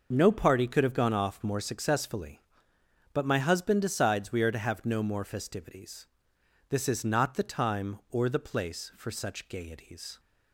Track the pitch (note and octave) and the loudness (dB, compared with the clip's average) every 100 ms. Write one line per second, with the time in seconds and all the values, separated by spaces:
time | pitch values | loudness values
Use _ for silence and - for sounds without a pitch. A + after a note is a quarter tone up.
0 | _ B2+ F#3 A3 E3 B2+ B2 - C3+ C3 | _ 6 6 6 4 4 4 2 2 2
1 | A#2 G#2+ G2 - G#2+ G#2 - A2+ - C#3+ | 2 2 0 -2 -4 -4 -6 -6 0 0
2 | - A2 D2+ - _ _ _ _ _ _ | -2 -8 -8 -14 _ _ _ _ _ _
3 | _ D3 C#3 C3+ C#3 F3+ - G#3 F#3+ - | _ -4 0 2 4 2 4 2 0 2
4 | A#2+ G#2 F#2+ A#2+ A2+ A2 A#2 A2 A#2 A2 | 2 2 0 2 2 0 -4 -4 -2 -2
5 | G#2+ G2+ G2 G#2 - G2 - F#2+ G2 - | 0 -2 -4 -8 -8 -12 -12 -18 -16 -18
6 | - _ _ _ _ _ _ C3+ - A2+ | -20 _ _ _ _ _ _ -2 0 -2
7 | A2 A2 C3+ - G3+ - A#2 G2+ G2 G2+ | 2 2 2 0 -4 -2 0 0 -4 -8
8 | _ A#2+ B2 D3 - B2 F2 D#2+ - - | _ -2 0 0 -2 -4 -4 -8 -14 -12
9 | - - G#2 - - F#2+ E2 D#2 - E2+ | -10 -6 -8 -8 -12 -12 -10 -14 -18 -16
10 | - - _ _ _ | -16 -18 _ _ _